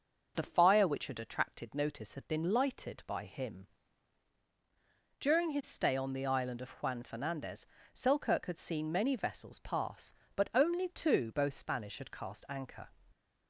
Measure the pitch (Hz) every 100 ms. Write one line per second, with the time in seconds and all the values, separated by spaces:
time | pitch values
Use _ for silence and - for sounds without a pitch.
0 | _ _ _ - - - 180 208 185 147
1 | - 120 113 - - - 117 143 151 -
2 | 214 - - 156 165 226 269 - - -
3 | - 98 98 - 123 92 92 _ _ _
4 | _ _ _ _ _ _ _ _ _ _
5 | _ _ 269 330 349 285 - - 156 131
6 | 135 135 135 131 127 120 127 - 135 123
7 | 120 117 147 165 98 98 - - - -
8 | 254 285 - 180 - 165 - 156 156 175
9 | 254 254 110 - - - - 160 113 101
10 | - - _ - 202 254 330 349 359 -
11 | 330 202 113 147 143 - - 135 104 -
12 | 131 - 98 101 - 139 131 - - -
13 | - _ _ _